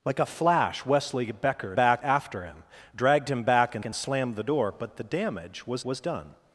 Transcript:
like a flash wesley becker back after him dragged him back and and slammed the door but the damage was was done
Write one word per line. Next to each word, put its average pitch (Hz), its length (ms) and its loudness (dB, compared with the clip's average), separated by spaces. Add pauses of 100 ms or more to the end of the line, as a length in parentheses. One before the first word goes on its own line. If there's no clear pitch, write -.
like 139 160 -2
a 151 60 4
flash 160 580 2
wesley 127 480 0
becker 110 460 -2
back 120 320 4
after 135 420 -2
him 78 200 -16 (300)
dragged 135 340 4
him 127 140 -2
back 120 320 4
and 110 100 -6
and 110 100 -8
slammed 131 440 -2
the 107 100 -4
door 127 240 0
but - 240 -10
the 120 80 -10
damage 113 640 -6
was 123 180 -6
was 127 160 -6
done 82 360 -8 (180)